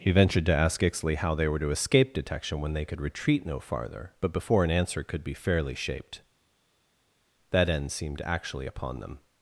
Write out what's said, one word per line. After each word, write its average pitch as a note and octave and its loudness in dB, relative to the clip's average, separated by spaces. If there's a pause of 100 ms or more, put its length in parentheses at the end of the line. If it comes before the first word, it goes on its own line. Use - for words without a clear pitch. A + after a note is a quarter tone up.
He - 2
ventured F#2 6
to E2+ 6
ask D#2+ 4
Ixtli E2 0
how D#2+ 0
they D#2 2
were D2+ 0
to D2 0
escape C3 2
detection - -4
when D2+ -2
they D2+ -4
could - -8
retreat F#2 -2
no D2 -6
farther, A#1+ -8
but F2+ 0
before F#2 2
an E2 2
answer F2 0
could D#2 -8
be C#2+ -6
fairly D2+ -2
shaped, - -8 (1300)
that F2+ 4
end C#2+ -2
seemed D2 -6
actually C#2 -6
upon B1 -8
them. G1+ -14 (240)